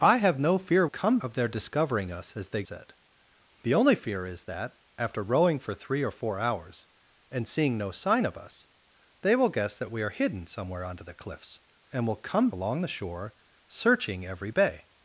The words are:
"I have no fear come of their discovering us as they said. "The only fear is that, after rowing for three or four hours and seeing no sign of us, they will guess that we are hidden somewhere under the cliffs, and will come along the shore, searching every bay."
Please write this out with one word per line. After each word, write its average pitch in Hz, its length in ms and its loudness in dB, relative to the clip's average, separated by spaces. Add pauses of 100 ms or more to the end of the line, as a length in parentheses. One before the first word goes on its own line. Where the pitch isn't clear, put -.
"I 202 160 8
have 185 220 4
no 165 180 4
fear 185 300 4
come 220 340 2
of 123 180 -2
their 120 140 2
discovering 110 640 0
us 87 240 -10
as 98 140 -6
they 104 120 -2
said. 87 320 -12 (680)
"The 117 100 2
only 247 200 6
fear 98 320 -2
is 90 180 -8
that, 92 340 -8 (200)
after 117 240 -2
rowing 143 380 4
for - 160 -6
three 139 260 -4
or 113 100 0
four 101 280 -4
hours 104 480 -4 (420)
and 123 160 -4
seeing 135 320 0
no 101 140 -4
sign 214 340 0
of 95 120 -4
us, - 300 -16 (520)
they 208 160 4
will 254 140 4
guess 104 260 0
that 101 160 -6
we 113 100 -4
are 104 100 -2
hidden 127 360 -2
somewhere 92 380 -8
under 87 180 -10
the 85 100 -14
cliffs, - 460 -12 (320)
and 120 160 0
will 107 80 0
come 233 360 2
along 104 300 -2
the 170 120 -4
shore, 90 400 -8 (340)
searching 107 580 0
every 95 240 -6
bay." 120 380 0 (180)